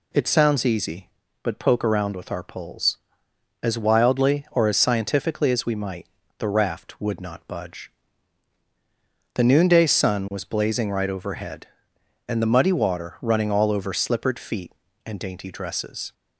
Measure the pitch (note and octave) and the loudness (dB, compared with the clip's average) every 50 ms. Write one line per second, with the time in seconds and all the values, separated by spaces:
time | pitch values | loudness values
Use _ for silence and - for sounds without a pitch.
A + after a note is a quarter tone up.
0 | _ _ - C#3+ B2+ - - E3 D3+ D3 D3 B2+ - B2 A2+ G#2+ - - E2 F#2 | _ _ -2 0 0 2 2 4 4 4 2 2 0 0 0 0 -2 -6 -8 -10
1 | - _ _ _ _ _ _ _ _ B2 G#2+ _ - C3+ B2 A#2+ - A2 A2 G#2 | -12 _ _ _ _ _ _ _ _ -6 -6 _ 2 2 2 4 2 0 0 2
2 | G#2 G2+ G2+ F#2 F2 - G2 F2+ F2 - - F#2+ E2+ F2 - - - - - _ | 0 -2 -4 -6 -6 -6 -8 -8 -8 -10 -10 -10 -10 -10 -10 -4 -4 -4 -4 _
3 | _ _ _ _ _ _ _ _ _ _ _ _ - A#2 A2 A#2 G#2 G#2+ A2 A2+ | _ _ _ _ _ _ _ _ _ _ _ _ -4 -2 -2 0 2 4 4 6
4 | A#2 B2 B2+ C3 C3+ C#3 C#3+ D3 C#3 _ - C3 A2 G#2+ G#2 - - C3+ B2 A2+ | 6 4 4 2 2 0 0 -2 -6 _ 0 2 2 2 2 2 2 2 2 0
5 | A2+ - - C#3+ - E3 - - D3+ C3 B2+ A#2+ - A#2+ A2+ G#2+ G#2 G2 F2+ F2 | 0 0 -2 0 0 -2 -2 0 0 2 2 0 -2 -4 -4 -4 -4 -6 -8 -10
6 | - _ _ _ _ _ _ _ A#2 G#2 G2+ G#2+ G#2 F#2 E2+ E2 _ - - _ | -12 _ _ _ _ _ _ _ -4 0 2 2 2 2 0 -8 _ -20 -12 _
7 | G#2 G#2 G2 - F#2 F2 E2 - _ - F#2+ F2 E2+ F2 - - - - _ _ | -4 -4 -4 -4 -8 -12 -12 -14 _ -10 -8 -8 -8 -10 -14 -16 -18 -18 _ _
8 | _ _ _ _ _ _ _ _ _ _ _ _ _ _ _ _ _ _ _ _ | _ _ _ _ _ _ _ _ _ _ _ _ _ _ _ _ _ _ _ _
9 | _ _ _ _ _ _ _ - A#2+ A#2+ C3+ D#3 F3+ F3+ E3+ E3+ E3+ D3+ - - | _ _ _ _ _ _ _ 2 4 6 6 6 6 6 6 6 6 4 2 2
10 | - A#2 G#2 G2+ G2 G2 G2+ G2 - _ A2+ G#2+ G#2+ A2 G#2+ B2+ A2 G2+ G2+ G2 | 2 2 0 0 -4 -4 -6 -8 -6 _ -2 0 0 0 0 -2 -2 -2 0 -2
11 | G2 F#2+ F#2+ F#2 F2+ G2+ F#2 - F2+ F2 D#2+ D#2 - _ _ _ _ _ _ _ | -2 -2 -4 -4 -6 -8 -8 -6 -8 -10 -10 -12 -16 _ _ _ _ _ _ _
12 | _ _ _ _ _ - A#2 A2+ A2+ A2 A#2 B2+ C#3+ F#3 F#3+ C#3+ A2 F#2+ F2+ E2+ | _ _ _ _ _ -4 -2 0 0 4 4 4 4 2 2 2 0 0 0 -2
13 | E2+ E2+ - - - A2+ A2 G#2+ G#2+ G#2+ G2+ G2+ G#2+ G#2+ G#2 G2+ F#2 G2 F#2 - | -6 -10 -12 -6 -2 0 0 0 0 0 2 2 2 2 0 -2 -2 -4 -4 -4
14 | - - A#2+ A2+ - C3 A#2+ - - - A#2+ G2 F2+ - _ _ _ _ _ _ | -2 -2 -2 0 0 -2 -4 -4 -8 -8 -8 -8 -8 -10 _ _ _ _ _ _
15 | _ A2+ G#2 F2+ - F#2+ F#2 F2 - F#2+ - - F#2+ F2 - - - - - - | _ -10 -8 -6 -6 -8 -8 -8 -12 -12 -10 -8 -8 -6 -6 -8 -10 -10 -12 -12
16 | - - _ _ _ _ _ | -12 -14 _ _ _ _ _